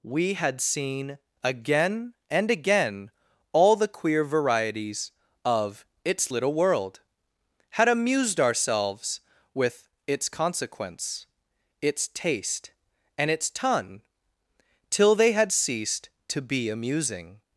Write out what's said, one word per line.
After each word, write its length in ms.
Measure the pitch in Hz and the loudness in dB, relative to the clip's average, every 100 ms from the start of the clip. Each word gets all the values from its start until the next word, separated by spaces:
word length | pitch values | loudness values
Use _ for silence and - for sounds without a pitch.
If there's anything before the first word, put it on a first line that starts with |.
We 300 | 110 147 180 | -4 -2 -2
had 280 | 190 160 131 | 0 -2 -2
seen 560 | - 151 139 135 139 139 _ _ | -4 -2 -4 -6 -8 -12 _ _
again 680 | 127 127 113 147 175 220 240 _ _ | -4 -4 0 2 2 -2 -8 _ _
and 200 | 156 220 | 0 2
again 600 | 202 147 202 127 98 98 _ _ _ _ | 0 4 2 2 -4 -12 _ _ _ _
all 220 | 156 190 | 6 6
the 120 | 214 214 | 6 0
queer 360 | - 165 156 | 0 0 2
varieties 880 | 147 156 139 117 110 107 107 104 - _ _ _ | 2 2 2 2 0 -4 -6 -8 -10 _ _ _
of 400 | 123 113 104 101 _ _ | 0 2 0 -6 _ _
it's 280 | 170 185 - | -4 -2 -2
little 240 | 120 127 | 0 0
world; 480 | 156 185 147 95 - _ _ _ _ _ _ _ | 2 2 2 -2 -12 _ _ _ _ _ _ _
had 160 | - 233 | 2 2
amused 500 | 233 240 269 240 165 | 4 2 0 0 2
ourselves 840 | 127 113 - 110 101 101 - - _ _ _ | 2 2 0 0 -2 -4 -10 -10 _ _ _
with 360 | 131 123 - _ _ - | -2 -2 -2 _ _ -6
it's 240 | 143 - | -4 -4
consequence, 960 | - 165 180 123 - 98 98 - - - _ _ _ _ _ | -2 -4 -2 -8 -8 -10 -8 -10 -10 -14 _ _ _ _ _
it's 260 | 147 147 - | -4 -2 -8
taste, 640 | - 180 117 - - - _ _ _ _ - | -4 -4 -4 -4 -8 -12 _ _ _ _ -4
and 120 | 151 | -2
it's 200 | 160 - | -2 -4
ton, 520 | - 262 202 95 98 _ _ _ _ _ _ _ _ _ | -4 -2 -2 -4 -18 _ _ _ _ _ _ _ _ _
till 260 | - 208 214 | 4 4 6
they 160 | 226 | 4
had 200 | 214 214 | 4 2
ceased 580 | - - 117 107 - - _ - | 0 -2 -4 -4 -8 -10 _ -8
to 140 | 147 | -8
be 280 | 127 135 113 | -4 -2 -2
amusing. 680 | 110 120 151 127 92 82 104 _ | -4 -4 -2 -4 -8 -12 -20 _